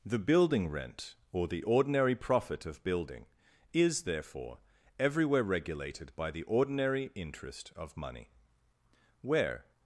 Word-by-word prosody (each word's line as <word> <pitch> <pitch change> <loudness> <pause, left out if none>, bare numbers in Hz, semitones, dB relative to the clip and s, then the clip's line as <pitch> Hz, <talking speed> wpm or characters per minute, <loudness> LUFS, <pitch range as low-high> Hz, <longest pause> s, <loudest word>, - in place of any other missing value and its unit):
The 120 - -2
building 150 - +5
rent, 75 -6 -8 0.2
or 90 -1 -1
the 85 -1 -5
ordinary 130 +2 +4
profit - - -1
of 80 -1 -11
building, 90 -5 -4 0.4
is, 170 0 +4
therefore, 75 - -7 0.4
everywhere 140 -1 +3
regulated 80 -7 -5
by 80 -1 -4
the 80 +1 -8
ordinary 135 +2 +1
interest 85 -8 -11
of - - -12
money. - - -11 0.9
Where - - 0
110 Hz, 120 wpm, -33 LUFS, -, 0.9 s, building